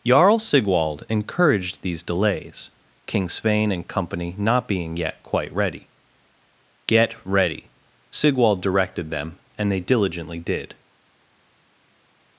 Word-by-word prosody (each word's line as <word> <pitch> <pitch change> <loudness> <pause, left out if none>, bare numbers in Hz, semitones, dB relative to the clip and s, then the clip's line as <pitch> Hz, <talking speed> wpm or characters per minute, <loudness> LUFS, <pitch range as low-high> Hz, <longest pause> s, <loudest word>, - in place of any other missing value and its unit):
Jarl 180 - +7
Sigwald 95 - +2
encouraged 105 - +1
these 85 -3 -3
delays, 95 +4 -2 0.3
King 95 -3 -2
Svein 105 +2 +1
and 90 -2 -4
Company 85 -2 -4
not 115 +5 +1
being 85 -4 -3
yet 80 -2 -4
quite - - -3
ready. - - -2 1.0
"Get 115 +1 +4
ready!" 95 -4 0 0.4
Sigwald 120 -10 +3
directed 95 -3 -1
them, 80 +3 -6 0.2
and 105 -1 0
they 95 -2 0
diligently 90 -6 -1
did. 85 - -5
95 Hz, 110 wpm, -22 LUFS, 85-110 Hz, 1.0 s, Jarl